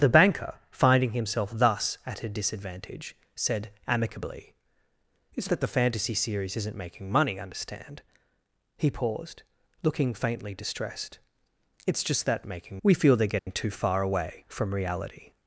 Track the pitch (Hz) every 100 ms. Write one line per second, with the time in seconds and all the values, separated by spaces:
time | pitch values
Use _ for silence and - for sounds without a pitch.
0 | 135 156 196 - - - _ - 127 131
1 | 123 117 110 117 101 113 120 101 - -
2 | - 101 110 104 101 101 95 90 - -
3 | - - _ - - 110 107 - - 117
4 | 113 - 82 - - _ _ _ _ _
5 | _ _ _ - - 185 123 127 123 113
6 | - 107 - 101 95 113 104 98 87 -
7 | 95 123 143 98 98 - - 104 - 143
8 | _ _ _ _ _ _ _ _ 147 -
9 | 120 110 170 - _ _ _ _ 156 -
10 | 127 113 120 117 110 98 - - 110 -
11 | - - _ _ _ _ _ _ - -
12 | - 139 - 117 - 87 - 98 208 185
13 | 143 120 107 101 - - 110 - 104 95
14 | 98 95 80 - _ - 101 98 90 90
15 | 95 - - _